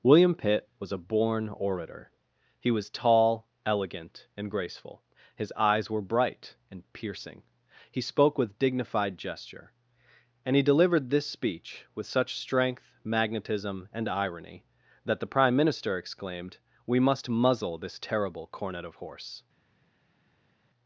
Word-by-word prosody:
William 170 +8 +9
Pitt 105 -7 0
was 100 - -9
a 100 - -2
born 110 +4 0
orator. 100 -3 -5 0.5
He 125 - +1
was 105 -3 -1
tall, 115 -1 +4 0.2
elegant, 95 -5 -3
and 105 0 -6
graceful. 100 -4 -7 0.3
His - - -6
eyes 110 0 +3
were 110 -1 -1
bright 115 - -1 0.2
and 95 -2 -13
piercing. - - -10 0.5
He 125 - -3
spoke 145 +4 +4
with 115 -7 -1
dignified 125 -7 0
gesture. 85 - -11 0.7
And 130 +1 +1
he 140 - +6
delivered 150 -1 +5
this 145 0 +2
speech 85 - -6
with - - -8
such - - 0
strength, 130 -1 -1
magnetism, 105 -3 -2
and 110 -1 -3
irony, 95 -4 -4 0.4
that - - 0
the - - -7
Prime 130 -2 +5
Minister 150 +2 +2
exclaimed, 90 -1 -10 0.3
"We 125 +1 +3
must 135 0 +2
muzzle 120 -7 +2
this - - -10
terrible 100 -5 -3
Cornet - - -8
of - - -14
Horse!" - - -12
110 Hz, 135 wpm, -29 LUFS, 100-130 Hz, 0.7 s, William